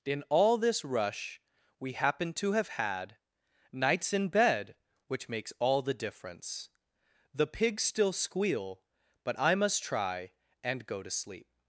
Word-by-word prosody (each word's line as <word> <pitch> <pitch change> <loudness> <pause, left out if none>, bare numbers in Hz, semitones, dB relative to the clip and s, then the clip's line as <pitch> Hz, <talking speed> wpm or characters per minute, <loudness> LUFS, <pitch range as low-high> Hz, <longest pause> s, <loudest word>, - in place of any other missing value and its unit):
In 140 +1 -2
all 210 +10 +6
this 235 -2 +2
rush 110 -7 -3 0.4
we 130 0 -6
happen 145 +6 0
to 200 +3 0
have 220 -1 +1
had 95 0 -4 0.5
nights 130 +10 +2
in 195 -1 +1
bed, 205 - +4 0.3
which 130 -2 -6
makes 110 -2 -6
all 135 +3 +3
the 135 +1 -1
difference. - - -8 0.6
The 150 - +2
pigs 225 0 +1
still 210 -3 +3
squeal, 185 - -1 0.4
but - - -2
I 165 +4 +5
must 205 +1 +2
try 90 0 -3 0.3
and 125 -2 -3
go 95 - -6
to - - -13
sleep. - - -5
145 Hz, 150 wpm, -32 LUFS, 125-200 Hz, 0.6 s, all